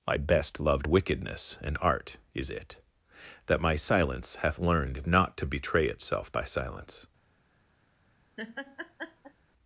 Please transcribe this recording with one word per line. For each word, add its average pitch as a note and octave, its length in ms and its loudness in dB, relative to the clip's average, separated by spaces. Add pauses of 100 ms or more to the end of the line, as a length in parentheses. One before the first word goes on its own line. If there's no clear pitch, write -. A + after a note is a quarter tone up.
My C2+ 100 2
best D2+ 420 2
loved C#2+ 280 2
wickedness - 720 2
and D2 220 -4
art - 360 0 (160)
is C2 160 -4
it, - 320 -10 (680)
that D#2+ 120 4
my D#2+ 160 2
silence D2+ 600 2
hath - 220 0
learned D2 500 0
not F2 320 4
to D2 80 -4
betray C#2+ 400 0
itself - 460 -4
by - 140 -4
silence. - 640 -6 (2500)